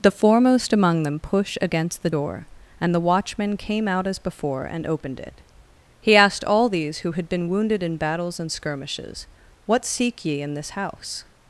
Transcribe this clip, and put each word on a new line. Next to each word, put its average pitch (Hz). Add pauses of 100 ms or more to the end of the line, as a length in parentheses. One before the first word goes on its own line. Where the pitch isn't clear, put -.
The 202
foremost 240
among 170
them 147
push -
against 170
the 170
door, 147 (320)
and 175
the 170
watchman 196
came 214
out 185
as 190
before, 139
and 165
opened 147
it. - (580)
He 214
asked 202
all 226
these, 156
who 170
had 170
been 175
wounded 208
in 165
battles 165
and 165
skirmishes: - (380)
"What 247
seek -
ye 143
in 147
this 147
house?" - (260)